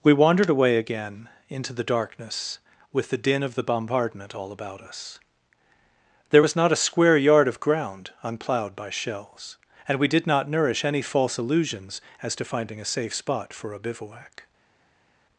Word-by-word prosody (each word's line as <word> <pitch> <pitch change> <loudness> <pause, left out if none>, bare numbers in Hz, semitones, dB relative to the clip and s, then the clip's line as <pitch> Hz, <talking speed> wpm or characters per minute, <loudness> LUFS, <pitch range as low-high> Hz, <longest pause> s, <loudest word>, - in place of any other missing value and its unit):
We 150 -1 +9
wandered 165 +7 +5
away 130 -6 +4
again 110 -1 -6 0.2
into 130 -2 -8
the 120 -1 -5
darkness, 115 -2 -4 0.3
with - - -3
the - - -2
din 140 0 +1
of 135 -3 -4
the 125 - -2
bombardment 115 -3 -3
all 100 0 -10
about 100 -2 -12
us. - - -13 1.1
There 150 - +10
was 155 0 +4
not 170 0 +3
a 155 - +4
square 170 -2 +5
yard 145 -1 +6
of 120 - -6
ground 145 -12 -2
unplowed 115 -3 -4
by 105 -2 -11
shells 100 0 -8 0.3
and 140 -1 0
we 145 - +4
did 165 +3 +1
not 140 -2 +2
nourish 155 -1 0
any 145 -1 0
false 130 -2 -1
illusions 115 - -2 0.2
as - - -4
to - - -6
finding 110 -2 -7
a 105 - -13
safe 115 0 -3
spot - - -4
for 110 -2 -11
a 100 - -12
bivouac. 115 +1 -12
120 Hz, 170 wpm, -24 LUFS, 110-145 Hz, 1.1 s, There